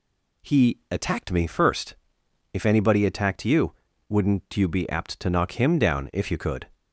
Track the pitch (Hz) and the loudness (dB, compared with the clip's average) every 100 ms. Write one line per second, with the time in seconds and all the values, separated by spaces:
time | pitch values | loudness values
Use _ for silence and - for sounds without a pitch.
0 | _ _ _ _ - 143 123 - _ 90 | _ _ _ _ 0 4 4 2 _ -6
1 | - 233 - 87 85 - 160 - - - | -4 -6 -2 -2 0 2 0 0 -12 -18
2 | _ _ _ _ _ 95 110 107 104 104 | _ _ _ _ _ -2 2 2 4 2
3 | 101 - 98 92 104 156 95 _ _ _ | 2 0 -4 -2 -2 0 0 _ _ _
4 | _ 104 98 98 _ 104 92 92 82 85 | _ 0 2 0 _ -2 0 0 -2 -6
5 | - - 92 87 90 - 131 170 104 71 | -8 -6 0 0 0 0 0 2 2 0
6 | 67 - - 82 - 65 - _ _ | -4 -6 -4 -4 -4 -6 -12 _ _